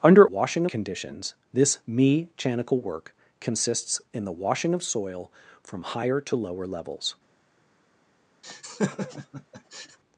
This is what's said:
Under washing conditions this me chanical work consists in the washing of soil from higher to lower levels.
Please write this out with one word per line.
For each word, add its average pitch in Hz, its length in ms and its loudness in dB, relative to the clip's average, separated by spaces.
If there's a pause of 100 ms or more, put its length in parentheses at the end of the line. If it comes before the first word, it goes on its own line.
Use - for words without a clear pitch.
Under 185 220 12
washing 123 420 0
conditions 98 680 -8 (160)
this 135 340 2
me 139 500 2
chanical 123 460 -2
work 87 320 -10 (240)
consists - 640 -2 (120)
in 110 120 -6
the 98 80 -6
washing 110 420 -2
of 175 80 -4
soil 92 480 -6 (320)
from 87 220 -12
higher 127 360 -2
to 139 160 -2
lower 92 300 -6
levels. 82 480 -8 (3000)